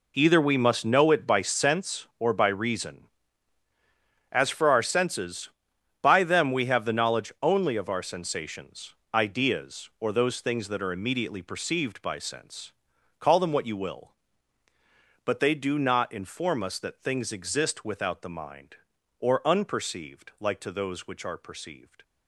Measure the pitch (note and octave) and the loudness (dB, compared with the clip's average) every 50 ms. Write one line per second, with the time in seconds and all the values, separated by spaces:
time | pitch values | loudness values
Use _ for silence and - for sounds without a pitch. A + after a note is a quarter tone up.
0 | _ _ _ C3+ D3 E3 E3+ E3 D3 C#3+ C#3 C3 A#2+ A#2+ A2+ - - A2+ B2 C3+ | _ _ _ 4 6 6 6 6 6 4 2 4 4 4 2 2 0 4 6 6
1 | D3+ D#3+ D#3 D3 C#3+ A#2 A2 G2+ F#2 - - - - C#3+ D#3 F#3 F#3+ - - - | 8 6 6 4 4 2 2 2 2 0 -2 2 2 2 2 2 -2 -6 -10 -10
2 | - _ _ _ A2+ A#2 G#2+ F#2+ G#2+ G2+ G2 F#2+ A2+ A#2+ A#2 F#2+ - D#2+ C#2 - | -10 _ _ _ 0 0 2 4 2 2 2 0 -2 -2 -2 -2 -4 -10 -12 -16
3 | - _ _ _ _ _ _ _ _ _ _ _ _ _ _ _ _ _ _ _ | -20 _ _ _ _ _ _ _ _ _ _ _ _ _ _ _ _ _ _ _
4 | _ _ _ _ _ _ - B2 C3+ C3+ - - D#3+ D3 C3+ A#2 A2+ - - F3+ | _ _ _ _ _ _ 0 0 0 0 0 2 4 6 6 4 4 2 0 0
5 | F#3 E3+ - - F#2 F2 F2 - - - _ _ _ _ _ _ _ _ _ _ | 0 0 -4 -6 -8 -8 -8 -12 -14 -16 _ _ _ _ _ _ _ _ _ _
6 | - C#3 E3 F#3+ F#3+ D#3+ F3+ F3 D#3 C3+ C3 C3 A#2+ B2+ C3 A#2+ G#2 A#2 A2 A2+ | 4 6 6 6 6 4 4 4 4 4 2 0 2 2 2 2 2 0 0 2
7 | A#2 A#2 A2+ A2+ G#2 - - _ - D#3 F#3+ G3 F#3 D#3 A#2+ G#2+ F#2 F#2+ F#2+ F#2 | 2 2 2 0 -2 -4 -10 _ 0 2 2 2 0 0 -2 -2 -2 -2 -4 -4
8 | F2+ - - F2+ F2 - - F2+ D#2+ D2 - - C#2 C#2 _ - - - _ _ | -4 -6 -10 -10 -8 -6 -8 -8 -8 -8 -12 -14 -16 -18 _ -18 -20 -20 _ _
9 | _ _ - A2+ A2 G#2 F#2+ B2 C3 C3 G2+ D#2 C2+ C2+ - - - - _ _ | _ _ 0 0 0 0 -2 -2 0 0 0 -2 -4 -10 -16 -16 -16 -18 _ _
10 | A#2 A2 G2+ A#2 B2 B2 B2 - - B2+ A#2+ A#2 G2+ G2 G#2 F#2+ G2 F#2 F2+ F2+ | -6 0 2 2 2 2 -2 -4 -4 -4 -4 -4 -4 -6 -6 -6 -4 -4 -4 -4
11 | G2+ B2+ C3 B2+ A2+ D2+ G#2 F#2+ F2 - G2 - - - D#3+ F3 D3+ A2+ F#2+ - | -4 -4 -2 -2 -4 -6 -8 -10 -10 -10 -10 -8 -6 -4 -2 -2 -2 -4 -8 -8
12 | - E2 D#2 D2 - - C2 B1+ - _ - - - - _ _ _ _ _ _ | -8 -8 -8 -6 -8 -12 -12 -14 -18 _ -16 -16 -16 -16 _ _ _ _ _ _
13 | _ _ _ _ - D3 E3 F#3 F#3 E3 D3 C#3 - A#2 G#2+ F#2+ F#2+ F2 C#2 A#1+ | _ _ _ _ 4 4 4 4 4 2 0 -2 -2 -2 -4 -4 -4 -6 -6 -10
14 | - - _ _ _ _ _ _ _ _ _ _ _ _ _ _ _ _ _ _ | -16 -20 _ _ _ _ _ _ _ _ _ _ _ _ _ _ _ _ _ _
15 | _ _ _ _ _ - A#2+ - C#3 C#3+ D#3+ D3 C3 C#3 D3 D3+ C#3 B2+ B2 B2 | _ _ _ _ _ -4 0 2 2 2 2 0 -2 -2 0 0 2 2 4 2
16 | A#2+ - - G#2 F#2+ - - - E3 F3+ D#3+ A#2+ G2 F#2 - - - - - _ | 2 0 -4 -10 -10 -10 -8 -4 -2 -2 0 0 -2 -4 -6 -6 -8 -10 -10 _
17 | _ C3+ C3 C3 A#2 - A2+ G2 F2 F2+ - C#3 D3+ - - - - A2 G2+ - | _ -4 -4 -2 -4 -6 -8 -8 -8 -4 -2 0 0 -2 -4 -8 -8 -8 -6 -4
18 | G2+ F#2 E2+ _ - F2+ E2+ E2 D#2 C#2+ C#2 C#2 C#2 _ - _ _ _ _ _ | -4 -4 -4 _ -10 -10 -10 -10 -10 -12 -14 -18 -20 _ -20 _ _ _ _ _
19 | _ _ _ _ - B2 C3 C3 - D3 F3 G3+ G#3 - - - - - - F#2+ | _ _ _ _ 0 2 2 2 2 2 2 2 0 -2 -4 -4 -4 -6 -8 -10
20 | D#2 C2+ C#2+ _ - - _ _ G#2 G#2 G2 - - G#2+ F2 G2+ G2 F#2+ F2+ E2+ | -10 -12 -16 _ -20 -20 _ _ -2 -2 -2 -2 -8 -8 -4 -4 -4 -4 -6 -8
21 | - - F#2 - - F#2+ E2+ D2+ - - - - - - D2+ B1+ B1 _ _ - | -10 -12 -14 -10 -8 -10 -10 -10 -12 -16 -16 -14 -14 -16 -18 -20 -20 _ _ -20
22 | - _ _ _ _ | -20 _ _ _ _